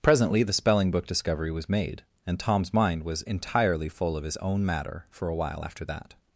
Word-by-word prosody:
Presently 120 -7 +6
the 105 -4 0
spelling 100 0 +5
book 90 0 0
discovery 80 -3 -1
was 80 0 -6
made, 100 -1 -1 0.2
and 90 0 -3
Tom's 100 -4 +1
mind 100 -8 +3
was 80 -1 -3
entirely 90 -4 0
full 85 -1 -3
of 75 - -6
his 80 0 -3
own 100 +1 -1
matter 80 -6 -4
for 90 - -6
a 80 - -2
while 80 -3 -4
after - - -9
that. - - -10
90 Hz, 210 wpm, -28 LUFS, 80-100 Hz, 0.2 s, Presently